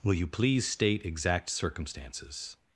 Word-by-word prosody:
"Will 100 - +4
you 90 -1 0
please 125 +5 +3
state 105 -1 +2
exact 85 +1 0
circumstances." - - -5
100 Hz, 130 wpm, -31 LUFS, 90-110 Hz, -, Will